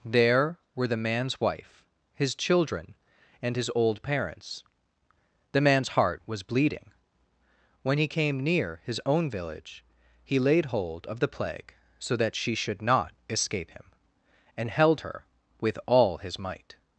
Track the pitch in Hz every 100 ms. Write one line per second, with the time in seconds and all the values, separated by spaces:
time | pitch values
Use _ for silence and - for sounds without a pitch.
0 | 113 120 117 127 151 175 _ - 123 113
1 | 113 117 131 - 107 80 - _ _ _
2 | _ _ 139 - - 180 156 87 78 -
3 | _ _ _ _ 120 123 117 120 113 107
4 | 135 143 92 - - - _ _ _ _
5 | _ _ _ _ _ 139 143 135 123 -
6 | 98 82 - 107 - 120 151 - - _
7 | _ _ _ _ _ _ _ _ 135 147
8 | 151 165 151 135 139 175 95 82 - 113
9 | - 147 160 104 85 78 - - _ _
10 | _ _ - 135 131 165 151 113 87 82
11 | - 117 143 - 90 78 - _ _ _
12 | - 120 110 - - 110 - 95 110 127
13 | 76 _ - 113 - 98 82 - - _
14 | _ _ _ _ _ - 113 - 160 151
15 | 82 - _ _ _ _ 110 - - 127
16 | 107 82 95 - 95 85 _ - _